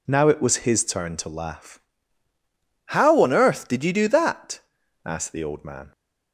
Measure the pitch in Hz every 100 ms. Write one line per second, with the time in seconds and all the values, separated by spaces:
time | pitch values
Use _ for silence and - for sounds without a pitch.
0 | - 139 151 - 123 - 127 113 - 95
1 | 85 82 82 80 82 78 - - _ _
2 | _ _ _ _ _ _ _ _ _ 185
3 | 277 311 151 156 254 151 - 123 160 190
4 | 214 294 330 - - - _ _ _ _
5 | - 80 - 80 76 73 78 67 69 _
6 | _ _ _